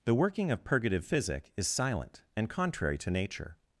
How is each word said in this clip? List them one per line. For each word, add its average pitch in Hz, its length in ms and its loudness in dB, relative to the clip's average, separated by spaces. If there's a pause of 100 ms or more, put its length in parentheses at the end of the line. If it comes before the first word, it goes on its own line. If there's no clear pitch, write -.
The 117 120 4
working 190 340 2
of 120 140 0
purgative 110 420 2
physic 76 500 -2
is 98 120 -2
silent 127 560 -2 (120)
and 110 140 0
contrary 82 480 0
to - 140 -4
nature. 92 460 -4 (220)